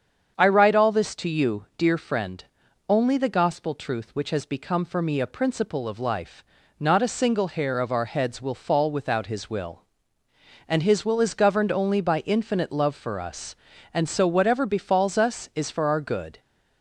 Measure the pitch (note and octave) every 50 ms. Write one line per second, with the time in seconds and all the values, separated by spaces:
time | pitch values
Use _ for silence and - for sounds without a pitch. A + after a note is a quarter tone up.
0 | _ _ _ _ _ _ _ - F3+ G3 G3 G3+ G3+ G#3 G#3 G#3+ G#3+ A3 G#3 A3
1 | G#3 - - - - F3 D#3 D#3 C#3+ A#2+ G#2+ G2+ F#2+ _ _ - E3+ E3 E3 D#3+
2 | - - C#3+ A#2 G#2 F#2 F#2 F#2 - _ _ _ _ _ _ _ _ - G3+ A3
3 | A#3+ B3 C#4 C4 C4 B3 - F#3 F3 F3 E3 - - E3 C#3+ - - - C3 A#2
4 | A2+ _ _ C#3+ C#3+ - E3 D3 - _ C#3+ C3 - - F3+ F3 F3+ - - F3+
5 | E3+ D#3+ D3 C#3 B2+ - - - C4 C4 - - A3 - - C#3 A#2+ A2+ G2+ G#2+
6 | B2+ B2 A2 F#2 E2+ - - - _ _ _ _ _ _ _ _ D3 D3+ E3+ G3+
7 | B3 A#3 - - B3+ A#3+ A#3 G3+ G3 E3 - E3 D3 C3+ C3 B2 B2+ A#2 B2+ A#2+
8 | A#2 - - D3+ C3 B2 A#2+ - B2+ C3+ B2 - - - D#3+ D3 D3+ D#3 D3 C#3+
9 | - - A#2+ A2 G2+ - A2+ G2+ - - A2 G2+ F2+ E2+ F2 - _ _ _ _
10 | _ _ _ _ _ _ _ _ _ _ - - _ - D#3+ E3 D3+ G#3 G#3 G3
11 | - G#3+ A3+ A3+ A#3 G#3+ - - G#3 G3+ F#3 G#3+ G#3+ G3+ - F#3+ G3 G3 G3+ G3+
12 | F3 F3 D#3+ D#3 - - G#3 A3+ G#3+ - G#3 F#3 E3 - - D3 D3 D3 C#3 -
13 | - A#2+ G#2 F#2 F2 F2 - - - - - _ _ _ - - - _ - E3+
14 | D#3+ D3+ - - F#3+ F3 E3+ F#3 F#3+ A3 B3 B3 C#4 G3+ G#3 F#3 - - F#3+ F#3
15 | G3 G3+ - A3 A3 A#3+ A3+ - - - _ D#3 D3 - - - D#3 D3 D3+ D#3
16 | C#3+ - A#2+ F#2+ E2 D#2+ - - _ _ _ _ _ _ _ _